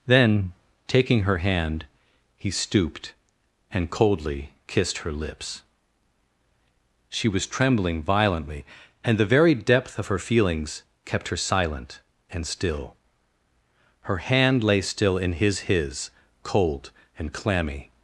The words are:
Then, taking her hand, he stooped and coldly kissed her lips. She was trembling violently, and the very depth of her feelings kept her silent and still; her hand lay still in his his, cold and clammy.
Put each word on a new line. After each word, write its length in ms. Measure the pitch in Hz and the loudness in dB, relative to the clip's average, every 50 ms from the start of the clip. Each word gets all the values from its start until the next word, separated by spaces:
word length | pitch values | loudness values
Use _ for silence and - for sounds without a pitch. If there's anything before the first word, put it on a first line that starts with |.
| _ | _
Then, 460 | - 123 131 127 110 107 104 98 90 87 _ _ _ _ _ _ | 6 6 6 6 6 4 2 0 -4 -8 _ _ _ _ _ _
taking 340 | - - 127 127 - 127 110 | 2 2 2 4 4 2 2
her 160 | 95 98 98 | 4 2 0
hand, 480 | 82 85 101 95 87 80 78 80 80 - _ _ _ _ _ _ _ _ _ _ | 0 0 0 0 0 0 -2 -4 -6 -8 _ _ _ _ _ _ _ _ _ _
he 140 | _ - 101 | _ -8 -6
stooped 640 | - - - - - 107 87 73 - - - - - _ _ _ _ _ _ _ _ _ _ _ | -6 -6 -6 0 2 2 2 0 -4 -12 -18 -18 -20 _ _ _ _ _ _ _ _ _ _ _
and 220 | - 92 85 80 | -4 -4 -4 -4
coldly 640 | - - 113 104 101 80 73 76 71 71 69 - _ _ _ | 0 2 2 2 2 0 -4 -6 -6 -8 -10 -14 _ _ _
kissed 320 | - - 107 90 - - - | -4 -2 -2 -2 -2 -6 -8
her 120 | - 85 | -8 -8
lips. 500 | 73 73 78 65 - _ - - - - _ _ _ _ _ _ _ _ _ _ _ _ _ _ _ _ _ _ _ _ _ _ _ _ _ _ _ _ _ _ | -6 -6 -8 -8 -10 _ -14 -14 -14 -14 _ _ _ _ _ _ _ _ _ _ _ _ _ _ _ _ _ _ _ _ _ _ _ _ _ _ _ _ _ _
She 180 | - - - | -8 -2 -2
was 200 | 117 92 95 - | 0 0 0 -4
trembling 540 | - - - 131 135 131 107 92 87 82 82 | -4 -2 0 2 2 2 2 0 -2 -2 -2
violently, 640 | 78 98 98 104 107 104 87 82 76 73 76 71 - - - - - _ _ _ - | -2 0 2 2 2 2 2 -2 -6 -8 -12 -12 -14 -16 -20 -20 -20 _ _ _ -2
and 140 | 123 113 | 0 2
the 140 | 101 110 95 | 2 4 4
very 220 | 127 143 165 170 151 | 6 6 6 4 4
depth 460 | 113 104 - 123 127 127 - - - | 2 2 2 2 2 2 -4 -10 -10
of 80 | 104 | -4
her 120 | - 101 | -4 -4
feelings 680 | 90 - - 117 117 104 90 82 78 76 76 - - _ _ _ _ _ | -4 -2 2 2 2 4 2 0 -2 -4 -8 -10 -14 _ _ _ _ _
kept 240 | - - 101 - - | -6 -6 -4 -4 -4
her 80 | 110 | -6
silent 600 | - - - 104 95 87 80 76 65 62 - - - _ _ _ _ _ _ | -4 -2 0 0 0 0 0 -4 -8 -10 -14 -20 -20 _ _ _ _ _ _
and 180 | - 82 76 | -8 -8 -6
still; 480 | - - - - 85 76 71 64 - _ _ _ _ _ _ _ _ _ _ _ _ _ _ _ _ _ _ _ _ _ _ _ | -6 -6 -4 -4 -4 -4 -4 -8 -12 _ _ _ _ _ _ _ _ _ _ _ _ _ _ _ _ _ _ _ _ _ _ _
her 160 | - 101 87 | -6 -4 -4
hand 440 | - - 127 131 131 131 135 123 107 | -2 0 2 2 4 4 2 2 4
lay 160 | 107 101 98 | 4 2 2
still 380 | 90 - - - 107 98 92 | 2 -2 -2 0 2 2 2
in 160 | 92 95 90 87 | 2 0 -2 0
his 340 | 78 107 104 95 - - | 0 0 0 0 -2 -2
his, 440 | - 101 85 76 69 67 - - - _ _ _ _ _ _ _ | 0 0 0 0 -2 -6 -10 -14 -14 _ _ _ _ _ _ _
cold 480 | - - 110 92 80 71 69 - - _ _ _ _ _ | -2 0 2 2 2 -2 -4 -10 -18 _ _ _ _ _
and 160 | - 78 73 - | -10 -10 -8 -8
clammy. 580 | - - 117 95 90 82 76 69 71 - _ _ _ | -6 -2 -2 0 0 -2 -4 -6 -10 -14 _ _ _